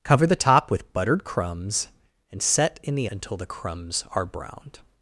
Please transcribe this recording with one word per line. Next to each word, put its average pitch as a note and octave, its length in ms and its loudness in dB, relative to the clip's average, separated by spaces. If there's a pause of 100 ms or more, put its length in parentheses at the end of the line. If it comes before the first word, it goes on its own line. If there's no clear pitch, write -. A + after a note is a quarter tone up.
Cover D3 220 6
the E3+ 100 2
top C3+ 360 4
with - 220 -4
buttered A2 300 0
crumbs F2 640 -4 (420)
and - 100 -8
set - 420 0
in C#3+ 120 -4
the B2+ 140 -2
until G2+ 260 -8
the F2+ 100 -6
crumbs E2+ 640 -8
are F#2 140 0
browned. - 540 -14 (220)